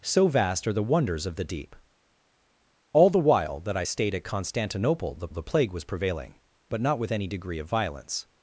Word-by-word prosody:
So 190 0 +5
vast 105 - +1
are 110 - +1
the 105 - 0
wonders 115 - +1
of 95 -3 -6
the - - -4
deep! - - -10 1.2
All 170 +6 +10
the 195 - +4
while 150 - +3
that 100 +2 -4
I 90 - -1
stayed 100 +3 -1
at 95 - -4
Constantinople 110 - -2
the - - -9
the - - -8
plague 145 - +1
was 85 -3 -8
prevailing, 85 -9 -5 0.3
but 115 - -3
not 145 +4 +1
with 115 -1 -4
any 105 -3 -1
degree 90 -3 -7
of 75 0 -8
violence. 90 - -3
105 Hz, 200 wpm, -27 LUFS, 90-140 Hz, 1.2 s, All